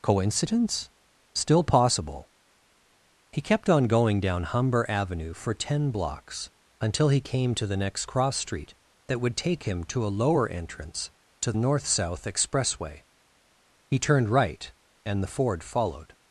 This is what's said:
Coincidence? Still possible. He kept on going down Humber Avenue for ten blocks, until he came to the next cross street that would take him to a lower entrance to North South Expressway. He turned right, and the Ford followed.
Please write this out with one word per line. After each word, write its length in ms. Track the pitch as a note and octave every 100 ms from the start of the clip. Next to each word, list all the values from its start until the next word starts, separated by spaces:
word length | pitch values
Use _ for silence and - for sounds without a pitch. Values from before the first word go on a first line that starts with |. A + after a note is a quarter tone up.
Coincidence? 880 | - G2+ G2 - E3 A#3 A#3 - - _ _ _ _
Still 280 | - - D#3
possible. 680 | C#3+ C3 B2 - D2+ C#2 - _ _ _ _ _ _ _ _ _ _
He 100 | -
kept 280 | - G#3+ -
on 160 | D#3
going 340 | A#2+ A2+ A#2 G2+
down 240 | F#2+ F2
Humber 420 | E2+ A#2+ C3 A#2+ A2+
Avenue 440 | G#2 G2 E2+ D#2+
for 200 | D#2+ -
ten 380 | G#2+ - D3 D3
blocks, 580 | G#2+ E2 - - - - _ _ _
until 280 | A2 - D3+
he 120 | C#3
came 320 | - B2+ B2+
to 120 | A2+ G#2
the 100 | G2
next 300 | G2 - -
cross 280 | B2+ C3+
street 380 | - - D#2+ D2+ - _ _ -
that 140 | B2
would 160 | A#2+ -
take 260 | E3+ F3
him 200 | - F2+
to 200 | E2+ B2+
a 40 | G#2+
lower 380 | G2+ C3 D#3+ A2+
entrance 640 | F2+ E2+ - D#2 - - _ _ _
to 100 | - A2
North 300 | B2 C#3+ -
South 380 | - F2+ F2+
Expressway. 760 | A2 - - C#3 B2 - D#2 D2+ _ _ _ _ _ _ _ _ _
He 100 | C3
turned 300 | - C#3+ A2
right, 420 | B2+ G#2 - - _ _ _
and 180 | G#2+ G2+
the 60 | F#2+
Ford 340 | - B2+ F2
followed. 520 | - A#2+ G#2+ C#2+ D#2 - _